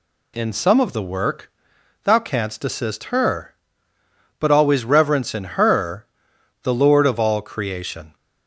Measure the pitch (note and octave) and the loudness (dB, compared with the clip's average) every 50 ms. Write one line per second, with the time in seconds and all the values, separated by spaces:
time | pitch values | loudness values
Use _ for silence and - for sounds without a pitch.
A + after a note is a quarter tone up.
0 | _ _ _ _ _ _ _ A2+ A#2 A2+ G2+ - - F3 A3 C4+ B3+ - - A#2 | _ _ _ _ _ _ _ -6 -4 -4 -4 -2 2 4 4 4 2 0 -2 -6
1 | G2 F2+ F#2 F#2+ G2 C3 D#3 - - _ _ _ _ _ _ _ _ _ _ _ | -4 -4 -4 -2 -2 -2 -4 -6 -16 _ _ _ _ _ _ _ _ _ _ _
2 | _ G3 G#3+ A#3 A3+ - - A#2+ A2 G#2 - - - B2+ - - B2+ A2 G#2+ - | _ 2 2 2 2 -2 -2 -2 -2 -4 -6 -6 -8 -8 -6 -4 -6 -6 -6 -8
3 | - - A#3+ B3+ B3+ D3 F#2+ E2 - - _ _ _ _ _ _ _ _ _ _ | -10 -4 -2 0 0 0 -2 -2 -8 -14 _ _ _ _ _ _ _ _ _ _
4 | _ _ _ _ _ _ _ _ - D3 D3 D3 D3+ C#3+ C#3+ C3 A2+ A2+ C#3 D3+ | _ _ _ _ _ _ _ _ 0 2 4 4 4 2 2 0 0 2 4 4
5 | D#3 C#3+ D3+ C#3 A#2+ - - G#2+ F#2+ F#2+ - - G#3 A3+ F3 G#2+ F2+ E2+ F2+ G#2+ | 4 4 0 -2 -2 -4 -6 -8 -8 -6 -2 0 2 2 2 0 -2 -4 -8 -10
6 | _ _ _ _ _ _ _ _ _ _ _ _ _ C3+ B2 A#2+ C#3 D3 D3 C#3+ | _ _ _ _ _ _ _ _ _ _ _ _ _ -2 0 4 4 6 6 6
7 | C#3+ C#3 A#2 A2 A2 A2 G#2+ G#2 G#2 - - - G#2 G2 F#2 F2+ F2+ - - E2 | 4 2 0 0 0 0 0 -2 -4 -8 -8 -6 -4 -4 -4 -6 -8 -10 -12 -12
8 | D#2 D#2 _ _ _ _ _ _ _ | -14 -16 _ _ _ _ _ _ _